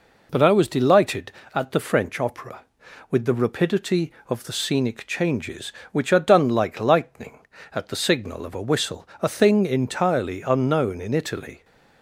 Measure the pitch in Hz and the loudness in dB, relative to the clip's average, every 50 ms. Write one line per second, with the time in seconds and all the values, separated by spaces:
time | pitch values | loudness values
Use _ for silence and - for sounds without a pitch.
0 | _ _ _ _ _ _ - 127 143 170 208 208 156 - - 135 123 135 180 202 | _ _ _ _ _ _ 2 4 4 6 6 4 2 2 0 0 4 6 6 6
1 | 175 - - 98 - - _ - - - - 147 131 - - 151 - - - 131 | 6 2 -4 -10 -10 -12 _ -20 -20 -8 -6 -6 -6 -2 -4 -4 -2 0 0 0
2 | 98 90 - - 131 120 - - - - - - _ _ _ _ _ - - - | 0 0 -4 -4 -4 -4 -4 -8 -18 -16 -18 -18 _ _ _ _ _ -20 -20 -20
3 | - _ - 123 117 131 123 117 120 113 - - 175 165 208 190 - - 185 175 | -8 _ -2 -2 0 0 0 0 0 -2 0 -2 -2 0 0 -4 -2 -2 -2 -2
4 | 170 156 _ - _ - 123 117 - - - - - - 147 135 131 117 113 - | -2 -4 _ -20 _ -6 -6 -6 -6 -10 -8 -8 -4 -2 0 0 0 -2 -4 -8
5 | - - - - 175 170 143 104 - - - - - - - - - - - 151 | -12 -12 -4 -2 0 0 0 -2 -4 -8 -14 -14 -16 -16 -16 -18 -20 -6 -4 -4
6 | 135 - 185 180 165 - 202 180 147 123 117 117 107 95 - - 107 127 160 165 | 0 2 2 2 6 6 6 6 6 2 2 0 0 -2 -4 -4 2 2 2 2
7 | 135 _ _ - - - - - _ _ _ - - - - 104 - - - - | 2 _ _ -18 -18 -18 -18 -20 _ _ _ -20 -20 -10 -10 -10 -8 -6 -8 -4
8 | - - 170 131 104 90 82 82 85 - 104 92 98 120 151 139 - - - - | 0 -2 -2 -2 -2 -10 -10 -10 -10 -10 -10 -8 -2 -2 -2 -2 -2 -8 -8 -14
9 | - _ - - - 151 - - 214 208 208 208 196 147 127 131 127 123 - - | -16 _ -8 -6 -4 -4 2 4 4 4 6 4 2 2 0 -2 -2 -2 -2 -2
10 | 180 185 170 127 98 87 92 92 - 127 131 131 131 135 156 160 135 101 90 87 | 0 0 2 0 -2 -4 -8 -8 0 0 0 2 2 0 2 0 0 -2 -4 -6
11 | 87 104 131 160 151 - 113 104 - - - - _ _ _ _ _ _ _ _ | -6 -4 -4 -4 -4 -4 -10 -10 -10 -14 -18 -20 _ _ _ _ _ _ _ _